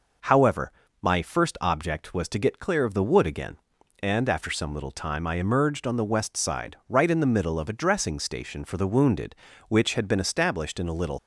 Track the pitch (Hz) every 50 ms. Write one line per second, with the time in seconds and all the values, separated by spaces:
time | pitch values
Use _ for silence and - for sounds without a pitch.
0 | _ _ _ _ - - 131 139 135 113 - - 67 - _ _ _ _ _ _
1 | - 90 90 87 82 - - 170 170 160 - - - 90 82 76 - 85 76 76
2 | - - - 90 85 - - 101 101 127 - _ - - 175 151 131 110 95 101
3 | 95 110 170 202 - 80 73 - 67 - - _ _ _ _ _ _ _ _ _
4 | - 98 101 113 131 113 90 76 - 90 - - 87 73 73 73 67 69 - -
5 | - 78 73 76 85 82 85 87 90 101 117 135 147 151 147 139 - 127 120 120
6 | 110 104 110 107 107 - - - - - 73 62 58 - - - _ - 113 127
7 | 156 170 165 165 151 131 117 104 85 82 80 80 78 80 107 - 156 185 208 196
8 | - - 76 71 - - - 62 64 - - 73 71 - - 85 98 95 104 131
9 | 143 135 101 69 57 - - _ - - - - - _ 110 110 113 - - 127
10 | 107 95 110 98 92 - - - 165 180 131 82 78 76 - - 87 85 82 82
11 | 90 76 69 - _